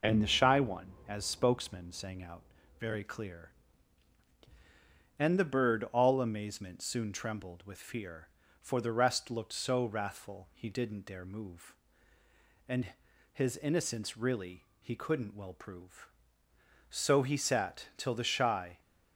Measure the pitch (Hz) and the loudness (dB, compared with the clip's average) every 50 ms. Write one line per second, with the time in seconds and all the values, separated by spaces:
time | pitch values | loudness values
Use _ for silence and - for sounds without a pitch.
0 | - 110 110 107 107 101 - - 131 127 135 139 135 110 92 85 87 92 92 - | 4 6 6 6 4 4 6 6 8 8 8 6 4 2 -2 -6 -8 -14 -18 -16
1 | - - 104 104 - - - - - 123 127 127 - - - 90 87 87 87 - | -10 -8 -6 -4 -4 -4 0 4 4 4 4 4 0 -8 -8 -10 -10 -12 -10 -10
2 | - 95 92 92 90 85 85 85 - - - - _ _ - - 117 113 113 104 | -10 -8 -8 -10 -10 -12 -12 -14 -16 -20 -20 -20 _ _ -10 -6 -4 -2 -2 -2
3 | 101 - - - 110 95 85 85 82 - _ _ _ _ _ _ _ _ _ _ | -4 -6 -6 -8 -6 -8 -8 -14 -16 -20 _ _ _ _ _ _ _ _ _ _
4 | _ _ _ _ _ _ _ _ - - - - - - - - - - - - | _ _ _ _ _ _ _ _ -20 -20 -20 -20 -20 -20 -20 -20 -20 -20 -20 -20
5 | _ _ _ - 143 160 180 190 185 143 131 135 131 120 113 107 117 - - 120 | _ _ _ 0 2 4 4 4 2 2 4 4 4 4 4 2 -2 0 4 6
6 | 127 127 135 131 123 113 107 104 104 104 101 - 101 92 87 - - - - 123 | 6 6 6 4 2 0 -2 -2 -4 -6 -8 -8 -10 -12 -12 -10 -8 -4 -2 -2
7 | 113 104 98 - - 113 107 104 95 90 87 85 92 101 95 - - - - 117 | -2 -2 -4 -4 -4 -4 -4 -4 -8 -12 -14 -14 -14 -16 -14 -14 -12 -8 -8 -8
8 | 101 90 82 80 80 _ _ _ _ _ _ _ - - 139 123 110 120 113 117 | -6 -8 -12 -14 -16 _ _ _ _ _ _ _ -4 0 0 2 2 2 4 6
9 | 123 123 - - - - 120 113 107 - - - - - 127 127 123 113 101 110 | 6 6 6 2 -4 -2 -4 -4 -4 -4 -6 -6 0 2 2 2 2 0 0 -2
10 | 104 98 - - - - 98 92 90 - _ - - 110 95 127 123 110 104 101 | -4 -4 -6 -10 -14 -14 -14 -14 -14 -18 _ -10 -8 -6 -4 -4 -4 -4 -4 -10
11 | 92 - 95 92 90 92 98 110 107 95 87 85 - - - _ _ _ _ _ | -10 -10 -12 -10 -10 -10 -8 -8 -10 -10 -12 -16 -20 -20 -20 _ _ _ _ _
12 | _ _ _ _ _ _ _ _ _ _ _ _ _ - 127 123 117 95 - _ | _ _ _ _ _ _ _ _ _ _ _ _ _ -4 -2 -2 -2 -4 -10 _
13 | _ _ _ _ _ _ _ - 135 123 120 - - 143 160 170 - - 120 113 | _ _ _ _ _ _ _ 0 0 0 0 -2 -2 0 0 2 0 0 -4 -4
14 | 107 - - 110 113 127 127 107 92 90 92 92 _ _ _ _ _ - 120 - | -6 -8 -6 -2 0 0 0 0 -4 -10 -12 -16 _ _ _ _ _ -6 -6 -6
15 | - - 160 143 113 101 101 104 101 92 90 _ - - 95 90 90 92 - - | 0 -2 0 0 0 -8 -8 -10 -12 -12 -12 _ -12 -12 -12 -12 -14 -18 -20 -20
16 | - - _ _ _ _ _ _ _ _ _ _ _ _ - _ _ _ - - | -20 -20 _ _ _ _ _ _ _ _ _ _ _ _ -20 _ _ _ -8 -4
17 | - - 139 139 127 131 147 135 - - 135 113 98 87 - - - - _ - | 4 4 4 4 4 2 -2 -2 0 2 2 2 2 -2 -6 -12 -18 -18 _ -6
18 | - 135 120 117 117 - - - 131 117 107 95 87 87 87 - _ _ _ _ | -4 -4 -2 -2 0 -2 2 2 2 2 2 0 -4 -8 -14 -20 _ _ _ _
19 | _ _ _ | _ _ _